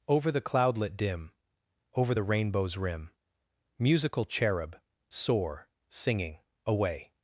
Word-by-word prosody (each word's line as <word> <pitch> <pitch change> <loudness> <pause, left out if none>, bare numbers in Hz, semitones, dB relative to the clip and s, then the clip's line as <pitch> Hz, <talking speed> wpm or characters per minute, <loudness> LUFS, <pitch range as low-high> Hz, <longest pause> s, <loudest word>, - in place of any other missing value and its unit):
Over 150 +2 +4
the 140 -2 0
cloudlet 115 -6 +1
dim, 90 -7 -3 0.6
Over 125 -1 +3
the 110 -3 0
rainbow's 100 -3 0
rim, 85 -4 -5 0.7
Musical 145 -1 +3
cherub, 90 -9 0 0.3
soar, - - +1 0.2
singing, 90 -10 -1 0.3
away! 105 -2 -1
105 Hz, 110 wpm, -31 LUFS, 95-125 Hz, 0.7 s, Over